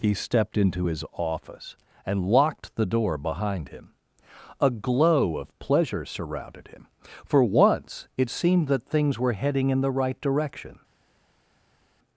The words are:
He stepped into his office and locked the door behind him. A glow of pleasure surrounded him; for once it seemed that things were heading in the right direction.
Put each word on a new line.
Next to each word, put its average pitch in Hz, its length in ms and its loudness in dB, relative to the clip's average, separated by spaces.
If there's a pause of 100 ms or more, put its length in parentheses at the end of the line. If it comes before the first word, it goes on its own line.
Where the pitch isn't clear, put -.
He 104 140 2
stepped - 420 -2
into 90 300 2
his 82 260 -2
office - 640 -8 (320)
and 101 180 -2
locked 131 520 2
the 110 100 0
door 95 300 0
behind 82 520 -4
him. - 260 -16 (680)
A 139 100 4
glow 123 680 2
of 71 220 -10
pleasure 143 460 0
surrounded - 640 -10
him; - 180 -20 (380)
for 139 180 4
once 120 720 2
it 131 140 0
seemed 175 380 2
that 135 180 0
things 147 320 0
were 120 160 0
heading 135 380 0
in 131 100 2
the 139 80 0
right 131 320 -2
direction. 139 560 -4 (1400)